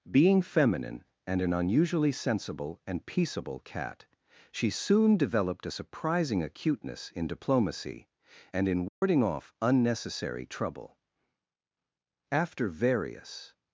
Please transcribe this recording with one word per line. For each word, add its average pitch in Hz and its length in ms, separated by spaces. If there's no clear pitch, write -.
Being 175 320
feminine 76 640
and 92 140
an 90 120
unusually 147 580
sensible 87 760
and 90 180
peaceable 78 540
cat, - 460
she 110 200
soon 214 440
developed 101 520
a 85 40
surprising 160 720
acuteness - 760
in 85 120
diplomacy 76 800
and 95 160
in 90 160
warding 170 380
off 80 380
unnecessary 110 840
trouble. 76 520
After 143 360
various 90 880